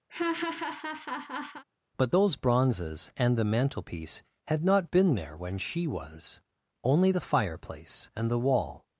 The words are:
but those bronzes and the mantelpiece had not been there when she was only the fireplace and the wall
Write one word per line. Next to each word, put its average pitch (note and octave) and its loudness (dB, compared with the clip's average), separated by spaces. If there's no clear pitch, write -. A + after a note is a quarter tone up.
but B2+ 2
those F#3+ 4
bronzes A#2+ 2
and B2 4
the A2 2
mantelpiece G#2 -2
had D3+ 0
not F#3+ 2
been F3+ 6
there D#2 -6
when F2+ -4
she E3+ -4
was D#2+ -8
only E3+ 4
the F3+ 0
fireplace - -4
and A2+ 0
the A#2+ 2
wall A#2 0